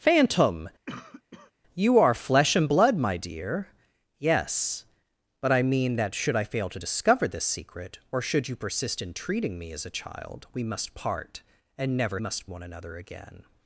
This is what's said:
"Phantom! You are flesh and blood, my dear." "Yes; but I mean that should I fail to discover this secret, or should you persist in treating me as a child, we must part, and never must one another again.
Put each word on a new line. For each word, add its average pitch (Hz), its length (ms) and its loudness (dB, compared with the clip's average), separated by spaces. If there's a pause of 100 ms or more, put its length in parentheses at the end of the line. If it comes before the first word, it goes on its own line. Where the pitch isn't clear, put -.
"Phantom! 160 640 4 (1080)
You 226 240 6
are 127 160 8
flesh 139 420 4
and 156 100 4
blood, 190 300 4
my 101 220 0
dear." 90 500 -6 (480)
"Yes; - 720 -2 (520)
but 131 140 0
I 127 80 4
mean 131 360 2
that 107 180 -2
should - 200 -2
I 107 100 0
fail 101 260 -4
to - 80 -10
discover 190 500 2
this 87 180 -6
secret, - 540 -8 (140)
or 127 100 -2
should 143 240 0
you 127 80 -6
persist - 480 -6
in 90 100 -8
treating 185 460 -4
me 82 140 -10
as 80 120 -10
a 90 60 -10
child, - 640 -12
we 127 100 -4
must - 320 -6
part, - 480 -6 (340)
and 135 200 -2
never 98 240 0
must 95 320 -6
one 87 180 -12
another 87 320 -12
again. 87 480 -16 (220)